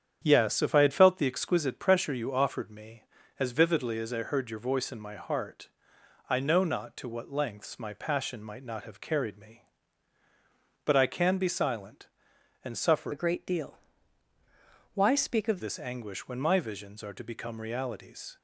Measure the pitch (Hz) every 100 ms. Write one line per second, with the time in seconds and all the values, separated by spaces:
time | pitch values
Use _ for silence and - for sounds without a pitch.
0 | _ _ 151 139 110 - 147 151 143 -
1 | 190 180 135 - - 175 147 123 - 185
2 | - 131 117 131 139 - 104 107 110 113
3 | _ _ _ _ 127 123 165 165 123 113
4 | 113 117 110 143 117 110 120 135 - 113
5 | 104 104 - 143 101 - - _ _ _
6 | - _ - 131 139 175 185 117 107 -
7 | 123 117 - 139 139 101 - - 110 101
8 | - 143 - 113 107 110 131 110 113 101
9 | - 151 120 98 104 113 _ _ _ _
10 | _ _ _ _ _ _ _ _ - 139
11 | 131 - 180 190 180 - 147 113 98 131
12 | - _ _ _ _ _ 123 113 - 160
13 | - 147 170 175 - 175 139 - _ _
14 | _ _ _ _ _ _ - - _ 196
15 | 202 277 - 175 - 185 104 - 135 123
16 | 107 95 - 123 147 185 117 101 101 104
17 | 104 98 117 110 120 113 110 123 131 110
18 | - 113 - -